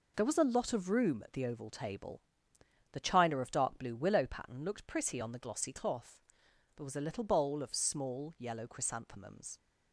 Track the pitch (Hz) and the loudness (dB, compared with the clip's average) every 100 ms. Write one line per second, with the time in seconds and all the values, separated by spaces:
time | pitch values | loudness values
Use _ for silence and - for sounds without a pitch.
0 | _ - 220 311 285 240 - 233 180 226 | _ 0 2 6 4 4 2 -2 2 2
1 | 220 117 - - 123 120 110 - 107 98 | 4 0 -4 -4 -2 -4 -8 -8 -6 -6
2 | - - _ _ _ _ - _ _ - | -8 -12 _ _ _ _ -20 _ _ -6
3 | - 190 170 139 127 156 131 - 127 117 | 4 6 6 4 0 2 2 2 -6 0
4 | 170 208 127 - - 127 165 208 - 330 | 4 4 2 -4 -10 -6 -6 -8 -6 -4
5 | - 131 113 123 123 104 - - 214 123 | -2 -4 -6 -6 -8 -6 -6 -4 -2 -2
6 | - - _ _ _ _ _ - 139 143 | -6 -20 _ _ _ _ _ -12 -6 -4
7 | 147 196 214 180 143 147 143 - - 151 | -4 -4 4 4 4 -2 -4 -2 -2 -2
8 | 135 123 151 - 120 113 117 - - 117 | -4 -4 -8 -8 -6 -6 -8 -6 -4 -4
9 | - 98 98 104 - - _ _ _ | -10 -16 -16 -14 -14 -16 _ _ _